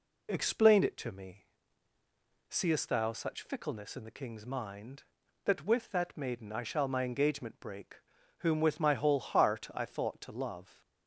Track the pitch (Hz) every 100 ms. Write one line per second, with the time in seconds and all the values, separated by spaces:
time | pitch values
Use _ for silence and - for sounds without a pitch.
0 | _ _ - 185 - - 220 208 156 -
1 | 117 95 95 95 _ _ _ _ _ _
2 | _ _ _ _ _ - 170 156 - 120
3 | 113 113 - - - 277 - 110 104 131
4 | 110 - 123 113 110 131 104 101 110 139
5 | _ _ _ _ - 190 156 233 - 180
6 | 175 - 135 120 107 110 120 156 135 131
7 | 127 123 151 143 117 - 110 101 - -
8 | _ _ _ _ 165 156 160 - 151 143
9 | 147 143 - - 120 107 - - 120 -
10 | 117 - - 113 127 90 92 - _ _